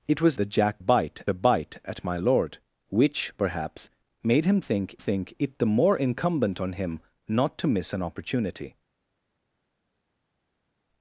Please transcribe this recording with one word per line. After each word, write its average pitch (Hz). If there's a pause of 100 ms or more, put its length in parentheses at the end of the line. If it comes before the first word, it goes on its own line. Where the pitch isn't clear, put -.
It 151
was 165
that 101
Jack 104
bite 92
a 98
'bite' 92
at -
my 87
lord, 98 (300)
which, 127
perhaps, 85 (340)
made 123
him 196
think 101
think 180
it 135
the 117
more 135
incumbent 127
on 92
him 90 (260)
not 120
to -
miss 101
an 98
opportunity. 87 (2250)